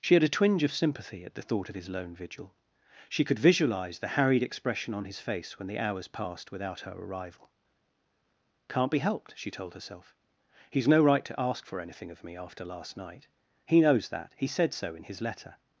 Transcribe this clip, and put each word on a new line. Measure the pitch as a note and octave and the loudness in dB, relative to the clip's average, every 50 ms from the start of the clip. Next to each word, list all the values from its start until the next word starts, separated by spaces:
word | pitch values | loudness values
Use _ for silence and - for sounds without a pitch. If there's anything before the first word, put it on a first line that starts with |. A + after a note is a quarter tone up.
She | - - F3+ | 6 8 6
had | E3+ - | 8 8
a | C#3+ | 4
twinge | - - G3+ G#3 G3+ F3 D3 | 4 2 4 4 4 4 2
of | C#3+ - | 0 2
sympathy | - E3 D3+ C#3+ - A2 - - F2+ F2+ | 2 0 0 0 -2 -10 -12 -12 -12 -12
at | - _ | -12 _
the | - - | -12 -4
thought | - A#2 G#2 F#2 - | -2 -2 -2 -2 -4
of | F#2+ | -10
his | F#2+ F2 | -10 -8
lone | F#2+ F#2 F#2 F2+ F2 F2 | -6 -6 -6 -8 -8 -10
vigil; | F2 F2+ E2+ - - F2 F#2+ _ _ _ _ _ _ _ _ - - - | -12 -12 -12 -12 -14 -16 -18 _ _ _ _ _ _ _ _ -20 -20 -14
she | _ - - - | _ -2 -2 2
could | - B2+ | 2 2
visualize | G#2 A#2 E3+ F3 - E3 B2+ G#2 F#2+ F#2 F#2 F2+ - | 6 8 6 8 8 2 0 0 -2 -4 -8 -8 -8
the | - G2 - | -8 -2 2
harried | C#3+ C#3 C3 C3 B2 | 2 4 6 4 4
expression | B2 B2 - - _ B2+ A2 - - - G#2 | 2 0 -6 -6 _ -4 -4 -4 -6 -6 -6
on | G2+ G2 | -6 -6
his | G2 G2+ - | -8 -10 -8
face | - - G#2+ F2+ E2+ - - - | -6 -4 -4 -4 -6 -10 -12 -10
when | G2 | -10
the | F#2+ G#2 | -6 -4
hours | - A2+ G#2+ G2+ F#2 F2 | -2 -2 -2 -4 -4 -8
passed | - - - G#2 F2+ F2 - - - | -10 -8 -8 -6 -6 -8 -10 -14 -14
without | G2+ F#2 G2 F#2+ F#2 - | -10 -8 -6 -8 -8 -8
her | - G2 F#2 F#2 | -12 -12 -12 -10
arrival. | F2+ F#2 F#2+ F#2 F#2 F2+ F2+ _ - _ _ _ _ _ _ _ _ _ _ _ _ _ _ _ _ _ _ _ _ _ _ _ _ | -10 -10 -8 -10 -10 -12 -14 _ -20 _ _ _ _ _ _ _ _ _ _ _ _ _ _ _ _ _ _ _ _ _ _ _ _
"Can't | - - C3+ B2+ C3+ | -4 0 0 0 2
be | D#3 | 0
helped," | C#3 B2+ D3+ G3 - _ - - | 0 0 -2 -4 -4 _ -14 -16
she | - - G2+ | -12 -10 -10
told | - - F#2+ F2+ - | -8 -8 -10 -10 -10
herself. | F#2+ - - G2 F2+ - _ _ _ _ _ _ _ _ _ _ _ - _ | -14 -14 -14 -16 -16 -18 _ _ _ _ _ _ _ _ _ _ _ -20 _
"He's | - C3+ A2+ | -4 2 4
no | C3+ D#3 D#3+ D3+ | 6 8 8 8
right | C#3+ C#3+ C3+ - | 8 6 4 0
to | - - - | -4 -6 -2
ask | B2+ B2+ B2 - - | -2 -2 -2 -4 -8
for | - F#2+ F#2 | -10 -8 -8
anything | F2 F2 E2+ - F#2+ F2+ | -8 -8 -12 -12 -12 -12
of | E2+ - - | -12 -14 -14
me | E2+ F2 | -14 -12
after | F2+ F2+ F2+ - - F2+ | -12 -12 -12 -12 -12 -10
last | F2 F2+ F2 D#2+ - - | -10 -10 -10 -12 -12 -12
night. | G2+ F#2+ F2 F2 C3+ - _ _ _ _ _ _ _ _ | -12 -12 -12 -14 -18 -20 _ _ _ _ _ _ _ _
He | - E3 E3 | 6 6 8
knows | D#3 D3+ C3+ A2 - - | 8 8 6 4 2 -2
that; | F2+ F2 E2 - _ | -8 -8 -8 -12 _
he | - C3+ | -6 -6
said | C#3 - - E3+ D#3 - | -4 0 0 0 0 0
so | - - F2 E2 | -6 -6 -6 -8
in | D#2+ E2 | -10 -12
his | - G2 F#2 | -12 -8 -6
letter." | A2 A#2 G#2 - - F2 - _ _ _ _ _ | -6 -6 -6 -8 -16 -18 -20 _ _ _ _ _